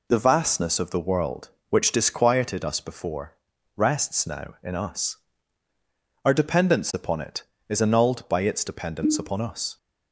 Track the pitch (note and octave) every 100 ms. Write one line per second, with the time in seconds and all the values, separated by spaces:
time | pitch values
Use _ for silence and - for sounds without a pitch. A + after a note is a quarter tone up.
0 | _ A2+ B2+ D#3 D#3+ - E2+ - F2 F2+
1 | E2+ F#2 D2+ - - _ _ A2 - A#2
2 | - - A#2+ B2+ A#2+ F#2 D#2 - - -
3 | F2 D2+ C#2+ _ _ _ _ - A2 C#3+
4 | - - - C#2+ C#2+ - - F2+ G2 -
5 | - - _ _ _ _ _ _ _ _
6 | _ _ C#3 C3+ D3 F3 F#3 C3+ E2 -
7 | - D#2+ - - - _ _ G#2 G#2+ A2+
8 | A#2+ B2 - F2+ G2+ - - - E2+ D#2+
9 | G2+ G2+ - G2 A2+ - - - _ _
10 | _